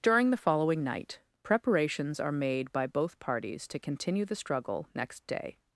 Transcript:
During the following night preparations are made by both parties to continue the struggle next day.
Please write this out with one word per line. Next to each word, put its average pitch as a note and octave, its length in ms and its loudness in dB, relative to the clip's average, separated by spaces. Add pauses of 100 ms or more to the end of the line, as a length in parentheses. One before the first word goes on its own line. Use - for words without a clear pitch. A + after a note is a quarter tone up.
During A#3+ 300 6
the B3 60 2
following D#3 460 2
night A#2+ 360 -6 (240)
preparations D#3 760 2
are D3 120 -2
made C3+ 400 -2
by C3+ 160 0
both D3 320 -2
parties A2+ 480 -6
to - 100 -10
continue F#3 480 -4
the - 100 -6
struggle A#2 600 -4
next - 320 -8
day. - 320 -8 (160)